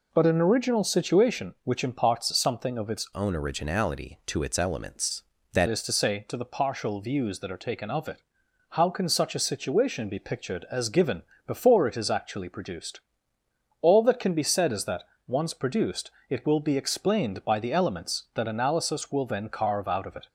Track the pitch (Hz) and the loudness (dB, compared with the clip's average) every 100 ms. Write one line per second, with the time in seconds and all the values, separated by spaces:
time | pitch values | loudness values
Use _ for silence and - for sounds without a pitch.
0 | _ - 165 160 170 254 247 233 190 180 | _ 4 4 6 4 4 2 0 2 0
1 | - 175 240 - 90 - - 123 135 120 | 4 4 4 0 -8 -8 -4 -2 -2 2
2 | 120 117 - - 143 117 131 120 104 107 | 2 2 0 0 0 -2 -4 -4 -4 -6
3 | - - 101 85 71 69 73 90 101 69 | -6 -2 -2 0 -2 -4 -2 0 -2 -4
4 | 65 - - 82 69 - 90 69 50 - | -10 -10 -6 -4 -2 0 0 -2 -8 -6
5 | - - _ _ _ 92 95 110 - - | -6 -6 _ _ _ 2 2 0 -2 0
6 | 113 104 - 120 120 - 139 127 117 101 | 0 -2 -8 -10 -8 -2 -2 -2 -4 -4
7 | 107 143 113 92 98 92 - 110 107 147 | -2 -2 -2 -4 -8 -8 -8 -6 -4 -6
8 | - - _ _ _ _ _ - 180 180 | -6 -14 _ _ _ _ _ 0 2 2
9 | 175 - 160 139 - 147 - 165 269 - | -2 0 0 -2 -4 -4 0 2 0 -2
10 | 104 98 - 113 - 90 - 127 113 131 | -6 -6 -6 -8 -6 -8 -6 -6 0 2
11 | 156 87 - - - 117 247 226 127 117 | 2 0 -8 -18 -10 2 6 6 4 0
12 | 107 104 - 104 90 - 98 82 - - | -2 -2 -4 -10 -8 -10 -10 -10 -10 -14
13 | _ _ _ _ _ _ _ _ 160 208 | _ _ _ _ _ _ _ _ 6 8
14 | 226 247 202 160 139 - 165 101 - 90 | 6 2 0 2 2 2 2 0 -4 -6
15 | - _ - 131 160 - 131 220 123 - | -8 _ -4 -2 -2 -4 -2 0 0 -2
16 | - _ _ 131 151 151 151 135 - - | -10 _ _ -2 2 2 2 0 -2 -2
17 | 185 214 135 95 - 107 117 160 175 87 | 0 0 0 -4 0 0 2 0 0 -2
18 | 92 - - - 113 110 127 165 - 151 | -6 -8 -6 -4 -4 0 0 0 -2 -4
19 | - 139 127 104 107 - 104 101 98 92 | -2 -2 -2 -4 -4 -2 0 0 -2 -4
20 | 98 - - | -4 -12 -16